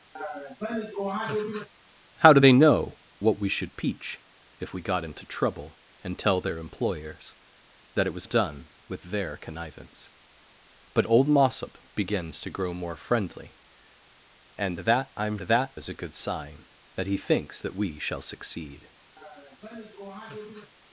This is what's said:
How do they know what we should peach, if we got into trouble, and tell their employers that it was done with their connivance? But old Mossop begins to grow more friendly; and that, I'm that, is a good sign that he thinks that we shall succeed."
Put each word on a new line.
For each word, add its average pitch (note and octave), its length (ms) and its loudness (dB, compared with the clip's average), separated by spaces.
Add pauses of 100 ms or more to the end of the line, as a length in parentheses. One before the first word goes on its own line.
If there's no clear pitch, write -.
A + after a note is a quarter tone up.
(2250)
How D#3 120 10
do C#3+ 60 10
they C3+ 160 10
know B2 460 6 (240)
what G#2 160 4
we G2 100 0
should - 260 -4
peach, - 460 -6 (380)
if F#2 120 -8
we F#2 100 -6
got F2+ 220 0
into D#2 220 -12
trouble, F2+ 520 -4 (260)
and F2 120 -4
tell F#2+ 240 4
their E2+ 200 -4
employers D#2+ 760 -6 (640)
that G2 100 4
it F2 80 -2
was F2+ 140 -6
done D#2 480 -2 (180)
with - 160 -8
their F2+ 320 -4
connivance? - 760 -12 (840)
But G#2+ 120 4
old B2 220 6
Mossop C#3+ 500 4 (160)
begins F#2 480 -2
to F#2 80 -6
grow F2+ 220 -2
more F2 240 -4
friendly; F#2 600 -2 (1000)
and F#2 200 -2
that, A#2 400 2
I'm G#2+ 220 -2
that, A2+ 340 2
is - 140 -8
a - 100 -8
good - 140 -8
sign D#2 540 -6 (280)
that F#2 120 -2
he G2 100 0
thinks - 460 -2
that F2 120 -6
we F2 240 -4
shall - 220 -6
succeed." - 680 -8 (2000)